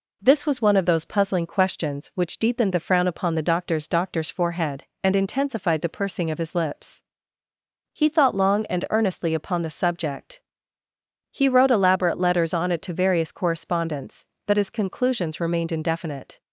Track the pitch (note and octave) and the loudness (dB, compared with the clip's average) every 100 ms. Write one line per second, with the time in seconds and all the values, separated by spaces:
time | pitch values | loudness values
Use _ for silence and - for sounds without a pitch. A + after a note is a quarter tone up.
0 | _ _ G#3 D4 - C4+ G#3+ G3+ F3 E3 | _ _ 4 4 2 2 4 4 2 0
1 | - G#3 G3 F#3 E3+ - F#3 - D3+ C#3+ | 0 -2 0 0 -2 0 0 0 -4 -4
2 | - - F3+ - A3+ A#3+ G3+ F3+ - F3+ | -8 -4 -4 0 -2 2 0 0 0 2
3 | F3+ - F3 E3 D#3+ E3+ - D#3 - E3+ | 2 0 -2 0 0 -2 0 -4 0 -2
4 | F#3 E3 D#3+ - E3+ E3+ D#3 C#3 _ _ | 0 -4 -6 -2 -2 0 -4 -4 _ _
5 | F#3+ G3 G3 - C#4 G#3+ - D#3+ E3+ - | 0 0 0 -2 -2 -2 -2 0 -2 -4
6 | G3 - E3 D#3 E3 F3 D#3 - - - | -6 -2 -4 -2 -2 -2 -2 -6 -14 -16
7 | _ _ _ _ _ _ _ _ _ - | _ _ _ _ _ _ _ _ _ -2
8 | D4+ E4 C#4 G3 F#3+ G#3 G#3+ F3+ - A3 | 0 4 2 2 2 2 0 -4 0 0
9 | G#3+ - E3+ D#3+ - F3 D#3+ - F3 E3+ | 0 0 -2 -2 -2 -4 -4 -2 -2 -2
10 | D#3 C#3 _ - _ _ _ _ _ _ | -6 -6 _ -20 _ _ _ _ _ _
11 | _ _ _ - C4+ B3 C4 A3 F#3 F#3 | _ _ _ 0 2 4 4 4 4 2
12 | F3 - F3+ F3 E3 E3+ F3+ E3+ - E3+ | 0 0 0 2 0 0 -2 -2 -4 -2
13 | F#3 F3+ D#3+ - F3 E3 - E3+ E3 D3 | 0 2 -2 -2 -2 -2 -2 -2 -2 -4
14 | C3+ - _ _ - G#3 G3+ - G3 - | -8 -16 _ _ -2 0 0 -2 -4 0
15 | B3+ B3+ E3 D3+ E3+ E3+ E3 D#3+ D#3+ D#3+ | 0 0 -4 -2 -2 0 0 -2 -2 -2
16 | D#3 C#3 - - _ | -4 -8 -12 -20 _